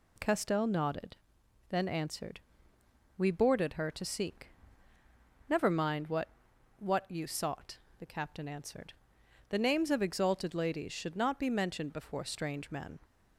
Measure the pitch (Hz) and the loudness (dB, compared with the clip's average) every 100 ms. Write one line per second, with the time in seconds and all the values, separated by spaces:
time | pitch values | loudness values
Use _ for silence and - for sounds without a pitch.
0 | _ - - 208 - 202 226 185 147 143 | _ -4 0 0 2 2 4 2 2 -2
1 | - - _ _ _ _ - 180 185 160 | -8 -16 _ _ _ _ -2 0 0 -2
2 | 156 - - - _ - - _ _ _ | -4 -6 -10 -12 _ -20 -20 _ _ _
3 | _ - 190 170 240 254 160 - 156 - | _ 2 2 6 4 6 0 -2 -4 -4
4 | 180 - 190 - - - - - - - | -6 -4 -4 -6 -20 -20 -20 -20 -20 -20
5 | - - _ _ - 330 196 165 156 151 | -20 -20 _ _ 0 4 4 4 2 0
6 | 156 160 - - _ _ _ - 202 190 | -2 -2 -2 -10 _ _ _ -10 0 0
7 | - 170 156 - 160 139 - - - - | 0 -6 -4 -4 -4 -4 -10 -20 -20 -18
8 | 165 - 151 - 147 147 147 - - - | -10 -8 -8 -8 -8 -8 -10 -14 -16 -20
9 | _ _ _ - - 208 240 302 311 277 | _ _ _ -20 -2 2 4 4 4 2
10 | 190 - 185 190 170 170 165 156 - - | 2 2 2 2 0 0 0 -2 -6 -6
11 | 170 175 247 277 269 220 185 - 151 151 | -6 0 -2 0 0 2 0 -2 -6 -6
12 | - 143 135 - 151 143 143 143 - - | -6 -6 -6 -4 -4 -4 -6 -8 -10 -14
13 | - _ _ | -20 _ _